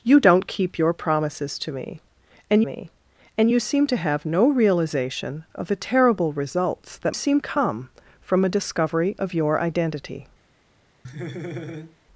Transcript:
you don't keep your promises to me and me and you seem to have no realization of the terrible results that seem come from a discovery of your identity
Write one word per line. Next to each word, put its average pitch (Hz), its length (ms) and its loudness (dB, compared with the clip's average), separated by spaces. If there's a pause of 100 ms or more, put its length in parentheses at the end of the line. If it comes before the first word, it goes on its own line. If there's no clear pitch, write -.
you 269 160 8
don't 185 280 6
keep - 300 -4
your 165 160 2
promises 151 640 -4
to - 120 -8
me 135 300 -10 (500)
and 208 120 6
me - 280 -6 (480)
and 226 100 4
you 240 120 4
seem 285 260 2
to 277 100 0
have 156 300 -2
no 180 220 4
realization 160 960 0 (100)
of - 160 -8
the 202 80 -2
terrible 220 560 2
results 151 640 -4
that - 180 -2
seem 285 280 0
come 131 480 -4 (340)
from 185 220 2
a 185 40 0
discovery 175 680 -2
of 185 140 -4
your 156 260 0
identity 160 680 -4 (1900)